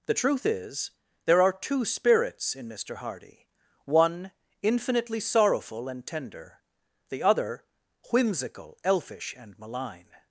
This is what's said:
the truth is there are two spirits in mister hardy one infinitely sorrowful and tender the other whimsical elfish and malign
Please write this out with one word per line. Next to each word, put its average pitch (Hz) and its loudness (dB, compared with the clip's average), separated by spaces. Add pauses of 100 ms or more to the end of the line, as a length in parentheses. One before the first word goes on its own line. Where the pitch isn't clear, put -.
the 151 0
truth 262 0
is 110 -4 (340)
there 175 6
are 185 6
two 262 -4
spirits - 2
in 127 -12
mister 113 -10
hardy 98 -10 (400)
one 165 2 (320)
infinitely 233 0
sorrowful 139 0
and 127 -10
tender 95 -10 (480)
the 131 -6
other 139 2 (440)
whimsical 160 -2
elfish 175 -2
and 104 -18
malign 110 -10 (200)